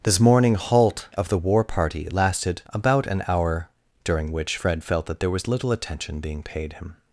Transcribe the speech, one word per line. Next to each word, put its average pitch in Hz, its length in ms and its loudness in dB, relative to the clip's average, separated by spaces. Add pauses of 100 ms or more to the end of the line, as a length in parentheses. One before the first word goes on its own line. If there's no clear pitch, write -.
This 98 160 2
morning 120 360 6
halt 117 600 2
of 95 140 -2
the 101 80 0
war 95 260 2
party 80 460 -2
lasted 92 540 0 (100)
about 131 320 2
an 95 220 -4
hour, 85 420 0 (340)
during 78 280 -2
which 80 260 -4
Fred 85 260 -2
felt 82 260 -2
that 82 120 -6
there 92 100 0
was 92 200 -4
little 123 240 -2
attention 78 480 -6
being 76 200 -6
paid 78 320 -8
him. 82 220 -14 (180)